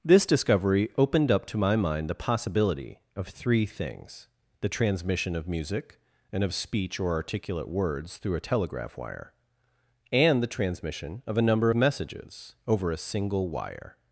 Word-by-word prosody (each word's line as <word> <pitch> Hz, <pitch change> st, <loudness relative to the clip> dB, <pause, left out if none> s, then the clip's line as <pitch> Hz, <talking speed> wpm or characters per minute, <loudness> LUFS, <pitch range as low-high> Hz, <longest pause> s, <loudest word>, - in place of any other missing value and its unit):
This 190 Hz, +4 st, +9 dB
discovery 100 Hz, -, +3 dB
opened 140 Hz, +2 st, +4 dB
up 100 Hz, -4 st, +3 dB
to 110 Hz, -, -4 dB
my 100 Hz, +1 st, +3 dB
mind 80 Hz, -7 st, -1 dB
the -, -, -2 dB
possibility 105 Hz, -, -1 dB
of 100 Hz, -1 st, -6 dB
three 110 Hz, +2 st, +1 dB
things 105 Hz, -, -10 dB, 0.3 s
the -, -, -1 dB
transmission 95 Hz, -4 st, -1 dB
of 85 Hz, 0 st, -5 dB
music 85 Hz, -4 st, -5 dB, 0.3 s
and 95 Hz, -, -1 dB
of 95 Hz, -3 st, -1 dB
speech 95 Hz, -6 st, -3 dB
or 90 Hz, -3 st, 0 dB
articulate 80 Hz, 0 st, -4 dB
words 85 Hz, 0 st, -3 dB
through 100 Hz, -3 st, -3 dB
a 80 Hz, -, -4 dB
telegraph -, -, -3 dB
wire, -, -, -11 dB, 0.8 s
and 135 Hz, 0 st, +6 dB
the 120 Hz, -, 0 dB
transmission 105 Hz, +3 st, -5 dB
of 110 Hz, +1 st, -3 dB
a -, -, +5 dB
number 115 Hz, 0 st, +4 dB
messages 135 Hz, -, -1 dB
over 95 Hz, -6 st, +1 dB
a 80 Hz, -, -3 dB
single 100 Hz, -3 st, -2 dB
wire. 80 Hz, -, -9 dB
100 Hz, 155 wpm, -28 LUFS, 90-115 Hz, 0.8 s, This